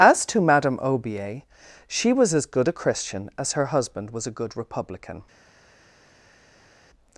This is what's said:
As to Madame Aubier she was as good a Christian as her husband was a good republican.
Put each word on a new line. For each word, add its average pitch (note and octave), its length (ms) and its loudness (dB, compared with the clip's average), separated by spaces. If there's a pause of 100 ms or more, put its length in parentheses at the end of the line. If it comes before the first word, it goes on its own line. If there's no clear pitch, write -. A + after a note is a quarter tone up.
As A3+ 240 6
to - 160 0
Madame D3 380 4
Aubier A2+ 640 -4 (440)
she - 240 0
was B3+ 220 4
as D3 140 0
good B2+ 200 0
a B2+ 60 0
Christian G#2 640 -4
as C3+ 160 -4
her C#3 140 0
husband A#2+ 420 -4
was A2+ 160 -10
a B2+ 60 -8
good A#2 260 -8
republican. F#2 640 -10 (2000)